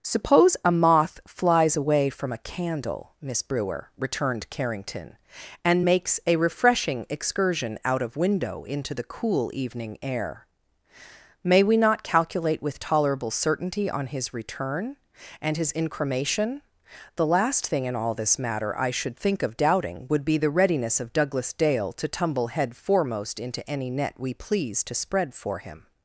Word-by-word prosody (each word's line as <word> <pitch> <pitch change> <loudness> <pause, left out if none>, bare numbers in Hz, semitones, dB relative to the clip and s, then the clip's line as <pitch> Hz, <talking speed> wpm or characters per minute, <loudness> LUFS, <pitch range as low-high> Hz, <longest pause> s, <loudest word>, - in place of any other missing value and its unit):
"Suppose 345 +6 +6
a 175 - +7
moth 165 -2 +5
flies 165 -3 +3
away 145 -1 +3
from 135 -1 -6
a 115 - -8
candle, 160 -2 -6
Miss 130 -6 -2
Brewer," - - -4
returned 130 -3 -3
Carrington, 115 -9 -6 0.5
"and 175 +1 +4
makes 180 0 +3
a 170 - +6
refreshing 170 - +2
excursion 150 - -1
out 130 0 +1
of 115 +1 -8
window 185 +5 -1
into 140 0 -5
the 120 - -5
cool 220 - -2
evening 120 -4 -6
air! 130 -3 -5 1.0
May 185 +2 +7
we 225 +2 +5
not 220 0 +4
calculate 165 -1 +1
with 145 -2 -4
tolerable 140 -7 0
certainty 180 - -1
on 140 -1 -4
his 130 -2 -5
return, 140 - -6 0.4
and 155 0 -1
his 165 -3 0
incremation? 155 - -1 0.6
The 165 - +2
last 195 - +3
thing 140 -5 -2
in 125 -1 -3
all 115 0 -2
this 110 -1 +3
matter 110 -4 -3
I 130 -1 0
should 125 0 -3
think 195 -1 -1
of 115 - -2
doubting 150 -3 +1
would 150 -2 +1
be 155 -1 +3
the 155 -1 +2
readiness 150 -10 +3
of 115 -2 -9
Douglas 140 -4 0
Dale 150 -5 +1
to 155 - -4
tumble 150 -10 -1
head 130 -3 -3
foremost 125 - -1
into 125 +1 -7
any 135 -3 -4
net 140 0 -4
we 130 -1 -4
please 155 - -2
to 120 - -9
spread 180 0 -1
for - - -6
him." - - -16
150 Hz, 160 wpm, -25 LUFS, 125-175 Hz, 1.0 s, a